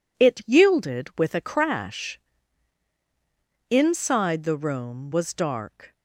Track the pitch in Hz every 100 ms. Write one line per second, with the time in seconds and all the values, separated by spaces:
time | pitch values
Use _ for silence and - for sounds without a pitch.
0 | _ _ 254 - - 269 392 339 151 123
1 | 135 - 160 175 - - 311 160 98 -
2 | - - _ _ _ _ _ _ _ _
3 | _ _ _ _ _ _ _ 247 311 339
4 | - 247 185 160 156 151 151 135 120 123
5 | 139 165 170 - 160 120 104 _ - _